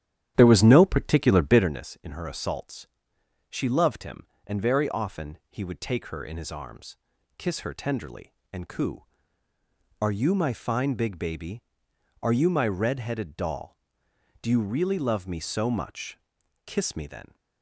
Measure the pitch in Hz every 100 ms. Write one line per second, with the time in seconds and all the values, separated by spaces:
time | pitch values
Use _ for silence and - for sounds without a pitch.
0 | _ _ _ - 120 107 110 135 190 -
1 | - 151 131 95 71 117 90 67 - -
2 | 78 78 80 65 - 73 - - - _
3 | _ _ _ _ _ - 131 135 170 -
4 | 78 - - _ - 104 110 135 151 110
5 | 104 - 76 78 _ - 90 87 - 123
6 | - 76 62 82 76 76 64 53 - -
7 | _ _ _ - 180 - 82 73 143 135
8 | 71 55 - _ _ 92 87 - 120 60
9 | _ _ _ _ _ _ _ _ _ _
10 | 107 101 139 196 156 113 - 117 139 113
11 | 117 87 85 80 82 113 _ _ _ _
12 | _ _ 117 120 170 165 117 92 113 135
13 | 113 113 87 73 87 71 - _ _ _
14 | _ _ _ _ 113 120 101 123 185 196
15 | 127 107 92 85 - - 117 113 64 -
16 | - - _ _ _ _ - - - -
17 | 73 60 - _ _ _